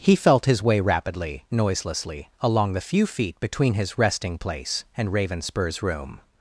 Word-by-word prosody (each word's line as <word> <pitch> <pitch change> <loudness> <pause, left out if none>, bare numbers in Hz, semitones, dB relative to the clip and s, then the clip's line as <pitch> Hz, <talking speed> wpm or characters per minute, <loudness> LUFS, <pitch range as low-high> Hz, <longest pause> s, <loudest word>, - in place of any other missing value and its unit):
He 195 0 +8
felt 135 -8 +5
his 120 -6 +4
way 110 -3 +4
rapidly, 85 -5 -2
noiselessly, 95 -8 -2
along 110 -5 +2
the 95 - -2
few 190 - +2
feet 120 - -4
between 120 +1 +1
his 100 +1 -3
resting 95 -6 +1
place - - -4
and 105 -4 -2
Ravenspur's 90 -2 -2
room. 80 -8 -5
100 Hz, 160 wpm, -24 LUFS, 85-115 Hz, -, He